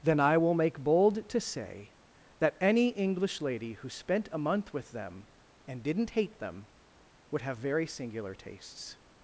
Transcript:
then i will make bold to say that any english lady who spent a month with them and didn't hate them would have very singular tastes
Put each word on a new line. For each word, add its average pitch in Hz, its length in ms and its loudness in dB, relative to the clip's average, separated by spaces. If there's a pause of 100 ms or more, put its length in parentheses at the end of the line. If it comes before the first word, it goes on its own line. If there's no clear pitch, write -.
then 151 160 4
i 147 180 6
will 170 160 6
make 160 260 2
bold 185 500 4
to 240 100 0
say 101 540 -8 (460)
that 156 200 2
any 233 300 4
english 190 520 0
lady 117 320 -2
who 123 160 -10
spent 202 420 -2
a 160 60 -4
month 175 360 0
with 127 180 -6
them 95 360 -10 (400)
and 127 160 -10
didn't 175 280 0
hate - 280 -2
them 95 280 -10 (640)
would 147 120 -2
have 127 160 -6
very 139 300 -2
singular 110 480 -8
tastes - 640 -16 (260)